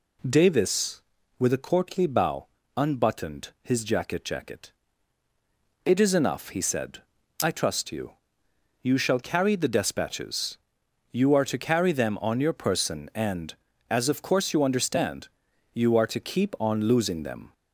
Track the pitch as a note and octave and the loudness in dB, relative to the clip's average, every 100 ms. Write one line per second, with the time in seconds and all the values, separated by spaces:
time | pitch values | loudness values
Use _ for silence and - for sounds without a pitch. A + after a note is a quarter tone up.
0 | _ _ C3 C#3+ F#3 C#3+ F#2 - - - | _ _ 2 6 6 4 0 -2 -6 -10
1 | _ _ _ _ B2 C3 - F3+ F3+ - | _ _ _ _ 0 0 0 0 0 -2
2 | E3+ A#2 E2+ C#2 - _ _ - D3 C3 | 0 2 0 -2 -12 _ _ -2 -2 2
3 | A2+ - E2 D2 - _ - A#2+ G#2+ G2+ | 0 0 -10 -10 -16 _ -4 -4 0 -2
4 | - E2+ - C#2 - - - _ _ _ | -2 -8 -6 -8 -10 -16 -16 _ _ _
5 | _ _ _ _ _ _ _ _ - F#3 | _ _ _ _ _ _ _ _ 2 4
6 | G#3+ F#3 A#2 C#2+ - G2 - D#2+ C2 - | 4 4 2 0 -6 -4 -2 -4 -6 -12
7 | _ _ _ - D#3+ - A#2 - - D2 | _ _ _ -4 -4 0 -2 -2 -6 -10
8 | A#1+ _ _ _ _ _ _ _ B2+ C3 | -10 _ _ _ _ _ _ _ -2 0
9 | - B2+ - E3+ G3 G3+ D3 A2 G2 - | 0 -2 0 0 0 0 0 0 0 -4
10 | D#2+ - A1+ - - - _ _ _ _ | -4 -6 -8 -6 -8 -10 _ _ _ _
11 | _ A#2 C3+ C#3+ C3 B2 - E3 F#3 C#3 | _ 0 4 4 2 -4 0 2 2 2
12 | A2 G#2 A2 A#2+ D3+ D#3+ A2 F2+ - D#2 | 0 0 -2 0 -2 0 -2 0 -2 -6
13 | D2 G#2+ G#2+ F2+ D#2+ - _ _ _ A#2 | -8 -4 -2 -2 -8 -14 _ _ _ 0
14 | A#2+ C#3+ - F#3+ - D#3 C#3 B2+ - - | 0 -2 0 0 2 0 2 0 0 -2
15 | A2 C#2 - _ _ _ _ A#2 A#2 A#2 | -2 -6 -16 _ _ _ _ 0 4 4
16 | A2 A#2 - F#3 G3+ - A2 G#2+ G#2+ B2 | 2 -2 -4 -2 -2 -2 -2 0 2 2
17 | G2+ E2 C#2+ A#1+ A#1 _ _ | 2 -4 -8 -10 -16 _ _